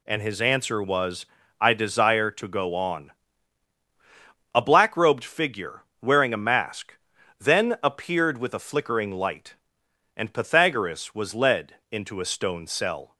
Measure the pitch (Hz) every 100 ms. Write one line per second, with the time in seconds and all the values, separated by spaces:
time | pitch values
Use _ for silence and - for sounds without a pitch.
0 | - 107 107 101 120 135 - 110 98 92
1 | 92 90 - _ _ _ 113 110 107 117
2 | 110 110 107 - 104 98 92 87 92 80
3 | 73 _ _ _ _ _ _ _ _ _
4 | _ - - _ _ 120 131 165 214 170
5 | 170 131 - - 151 104 82 - _ _
6 | 113 143 131 110 107 123 78 - - _
7 | _ _ _ _ 104 175 233 233 143 -
8 | - 170 165 123 123 - - 147 - 117
9 | 104 92 92 76 - - _ _ _ _
10 | _ - 110 - 117 160 180 127 90 80
11 | - 107 98 107 131 113 76 - _ 110
12 | 98 98 90 - 98 85 80 - 98 76
13 | -